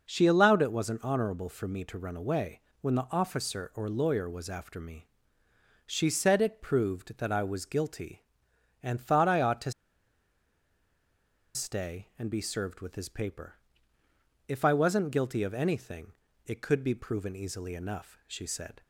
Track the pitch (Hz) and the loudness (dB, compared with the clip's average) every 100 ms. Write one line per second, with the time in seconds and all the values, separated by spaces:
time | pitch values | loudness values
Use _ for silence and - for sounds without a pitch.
0 | - - 170 175 208 208 135 113 110 113 | -10 4 6 8 8 8 4 0 -2 -4
1 | 127 135 107 90 90 - 95 95 90 98 | 0 0 0 -2 -6 -6 -6 -4 -6 -8
2 | 92 87 101 160 92 - _ _ 135 127 | -8 -6 -2 -2 -2 -10 _ _ 0 0
3 | 127 170 185 139 - 98 90 - 107 110 | 0 -2 0 -2 -4 -6 -8 -6 -4 0
4 | 160 123 87 87 87 90 - 92 82 80 | 2 2 -2 -6 -8 -10 -10 -12 -12 -14
5 | _ _ _ _ _ _ _ _ - - | _ _ _ _ _ _ _ _ -6 0
6 | 160 - 190 196 220 - - 135 104 92 | 0 4 4 6 4 0 0 2 2 -2
7 | - 107 110 104 101 98 - 143 151 - | -8 -6 -2 0 0 -4 -2 -2 -2 -6
8 | 90 - _ _ _ _ _ _ 127 120 | -12 -12 _ _ _ _ _ _ -6 -6
9 | - 151 175 175 120 117 135 - _ _ | 2 4 6 4 4 2 -4 -8 _ _
10 | _ _ _ _ _ _ _ _ _ _ | _ _ _ _ _ _ _ _ _ _
11 | _ _ _ _ _ - - 101 90 87 | _ _ _ _ _ -10 -6 -6 -6 -8
12 | 101 - 113 110 - 113 95 - 92 - | -14 -8 -4 -4 -4 -4 -4 -6 -10 -8
13 | 90 - 104 - 82 _ _ _ _ _ | -10 -6 -6 -6 -18 _ _ _ _ _
14 | _ _ _ _ - 135 151 147 165 202 | _ _ _ _ -8 2 4 6 4 4
15 | 165 139 131 117 98 113 165 160 - 85 | 0 0 0 0 -2 0 0 0 -6 -14
16 | 85 _ _ _ - 113 - 143 131 120 | -14 _ _ _ -10 -10 0 0 2 -4
17 | - 107 98 95 98 95 90 87 92 101 | -4 -4 -4 -8 -8 -8 -8 -6 -6 -8
18 | - - _ - 85 - 85 - | -10 -20 _ -10 -8 -8 -10 -14